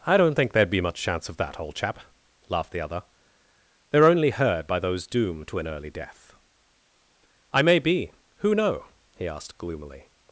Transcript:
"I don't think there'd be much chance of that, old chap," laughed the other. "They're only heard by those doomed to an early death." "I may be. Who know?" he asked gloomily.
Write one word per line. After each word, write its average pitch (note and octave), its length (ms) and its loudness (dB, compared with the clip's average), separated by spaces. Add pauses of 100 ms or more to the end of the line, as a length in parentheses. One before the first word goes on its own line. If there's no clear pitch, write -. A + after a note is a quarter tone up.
"I F3+ 120 4
don't E3 180 4
think C3+ 180 0
there'd G#2 180 4
be F#2+ 100 2
much F2 220 -4
chance E2+ 260 -4
of E2 100 -12
that, D#2+ 220 -6
old D#2 160 -10
chap," - 240 -6 (480)
laughed E2+ 240 -2
the F2 80 -6
other. D#2+ 240 -8 (880)
"They're D3+ 140 6
only D#3+ 260 6
heard G#2 380 0
by F2+ 120 0
those F#2 260 -2
doomed F2+ 420 -2
to G2 100 -6
an E2 100 -4
early D2+ 220 -10
death." - 440 -16 (1200)
"I C3+ 100 2
may E3+ 180 6
be. D#3 320 -2 (260)
Who G#3 160 0
know?" G3+ 320 -2 (300)
he F2+ 120 -6
asked D2+ 300 -12
gloomily. D2 500 -12 (240)